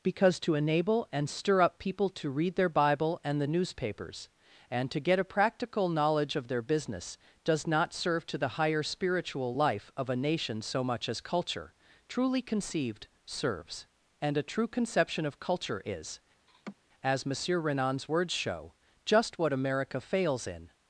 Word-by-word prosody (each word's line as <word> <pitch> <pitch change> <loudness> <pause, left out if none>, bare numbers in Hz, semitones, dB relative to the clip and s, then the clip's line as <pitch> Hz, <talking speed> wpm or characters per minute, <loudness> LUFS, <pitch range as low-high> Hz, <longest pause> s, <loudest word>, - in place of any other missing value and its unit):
Because 185 -1 +4
to 170 - +2
enable 170 +10 +2
and 145 +1 -1
stir 195 +4 +3
up 170 - +5
people 195 0 -1
to 170 -4 -6
read 160 +7 -1
their 185 -2 +4
Bible 155 +2 +3
and 145 0 0
the 140 - 0
newspapers, 170 - -3 0.4
and 125 +2 -1
to 155 - -2
get 180 +6 +4
a - - +3
practical 210 +1 +1
knowledge 150 -2 +2
of 145 -6 -3
their 120 -2 -2
business, 120 - -3 0.2
does 160 0 +1
not 160 +1 +2
serve 165 -3 0
to - - -4
the 140 0 -2
higher 155 -1 +3
spiritual 155 -7 -2
life 140 -7 +1
of 135 -1 -3
a 130 - 0
nation 130 -5 -1
so 130 +4 -2
much 120 -1 -2
as 115 - -3
culture, 175 0 -3 0.3
truly 255 +1 +1
conceived, 165 - -3 0.2
serves; - - -4 0.3
and 150 0 0
a 145 - +2
true 225 +1 -1
conception 205 -9 +1
of 145 - -5
culture 180 -1 -2
is, - - -8 0.8
as 135 -1 +1
Monsieur 175 +6 0
Renan's 135 -4 0
words 170 +2 +1
show, - - -3 0.3
just 215 -1 +4
what 155 -4 +2
America 135 0 -1
fails 155 - 0
in. 85 -1 -11
155 Hz, 165 wpm, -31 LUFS, 135-180 Hz, 0.8 s, up